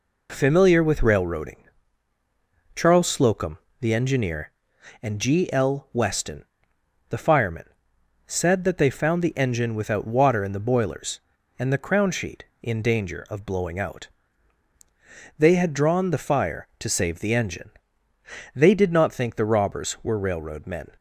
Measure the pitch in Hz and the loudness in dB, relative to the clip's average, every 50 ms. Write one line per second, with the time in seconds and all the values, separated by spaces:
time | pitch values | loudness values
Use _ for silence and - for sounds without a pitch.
0 | _ _ _ _ _ - - - 147 135 151 180 190 185 170 165 160 156 151 - | _ _ _ _ _ -18 -4 0 0 4 4 6 6 6 6 4 4 2 2 4
1 | 123 113 107 98 92 87 85 78 76 - - _ _ _ _ _ _ _ _ _ | 4 4 4 4 2 -2 -6 -6 -8 -10 -14 _ _ _ _ _ _ _ _ _
2 | _ _ _ _ _ _ _ _ _ _ _ _ _ _ - - - 170 175 180 | _ _ _ _ _ _ _ _ _ _ _ _ _ _ -8 0 4 4 4 4
3 | 175 - - - 143 113 101 - - 80 78 - _ _ _ _ 120 113 113 113 | 4 0 0 2 2 2 2 0 -6 -8 -8 -14 _ _ _ _ -2 -2 0 0
4 | 127 131 135 127 110 87 80 76 76 - _ _ _ _ _ _ _ - - _ | 0 0 -2 -2 -2 -2 -4 -6 -8 -12 _ _ _ _ _ _ _ -20 -20 _
5 | - 110 104 104 120 123 147 180 180 - - 135 135 135 139 143 _ _ - 120 | -8 -8 -6 -4 -2 0 0 0 0 0 0 0 0 0 -2 -4 _ _ -2 -2
6 | 113 98 - - - - 76 - - _ _ _ _ _ _ _ _ _ _ _ | -2 0 -2 -6 -8 -10 -12 -14 -18 _ _ _ _ _ _ _ _ _ _ _
7 | _ _ - 113 - - 156 143 113 90 82 78 - _ _ _ _ _ _ _ | _ _ -10 -4 2 2 4 4 2 0 -4 -10 -14 _ _ _ _ _ _ _
8 | _ _ _ _ _ _ - - - 170 190 190 175 190 175 - 156 131 - - | _ _ _ _ _ _ -6 0 2 2 2 2 0 -2 0 2 0 0 2 0
9 | 151 151 170 175 175 160 - - 135 127 120 117 120 117 110 107 107 - 110 98 | -2 0 0 0 -2 -2 -2 -2 -2 -2 0 -2 -2 -4 -4 -6 -4 -2 -2 -4
10 | - 110 113 127 139 139 120 104 98 98 98 98 104 120 127 123 110 87 69 - | -2 -2 2 2 4 4 2 0 -2 -4 -6 -6 -2 0 0 0 0 -2 -6 -10
11 | - - - - _ _ _ _ _ _ _ - 127 135 139 135 - - 190 202 | -10 -12 -12 -12 _ _ _ _ _ _ _ -6 -4 -2 -2 -4 -2 0 0 2
12 | 202 190 - - - 80 - _ - _ _ _ - 120 113 110 107 117 113 113 | 2 0 -2 -6 -8 -10 -12 _ -20 _ _ _ -6 -6 -4 -2 0 0 0 0
13 | 101 87 - - - _ - 98 - - 95 92 90 85 82 92 101 82 - - | -2 -6 -8 -12 -10 _ -12 -10 -8 -6 -4 -4 -4 -4 -4 -6 -6 -8 -8 -14
14 | - - _ _ _ _ _ _ _ _ _ _ _ _ _ _ _ _ _ _ | -20 -20 _ _ _ _ _ _ _ _ _ _ _ _ _ _ _ _ _ _
15 | _ _ - - - - _ - 151 160 180 180 180 175 139 139 147 156 170 185 | _ _ -20 -20 -20 -20 _ 4 4 6 6 4 2 0 0 0 2 2 2 0
16 | 190 185 156 139 - - 147 135 104 85 67 - - _ _ _ - 113 - - | 0 -2 -2 -4 -2 0 0 0 0 -2 -4 -8 -14 _ _ _ -6 -6 -2 -2
17 | 95 85 82 - - 104 113 120 117 95 82 - - - _ - _ _ _ _ | -2 -2 -2 -4 -4 -2 0 0 0 -2 -6 -10 -16 -20 _ -20 _ _ _ _
18 | _ _ _ _ _ - - - - - _ 127 147 180 214 180 202 180 165 165 | _ _ _ _ _ -20 -18 -18 -18 -16 _ 6 6 6 8 6 2 4 4 2
19 | 160 123 - - 127 117 - - 110 107 113 107 101 95 - 71 76 - - - | 2 2 0 -4 -4 -4 -2 -2 0 2 4 2 2 0 -2 -6 -8 -8 -10 -8
20 | - - 113 104 95 95 90 82 78 78 78 76 71 - 90 80 65 - - _ | -4 -4 -2 -2 -2 -2 -4 -4 -6 -10 -12 -12 -10 -10 -10 -10 -10 -14 -20 _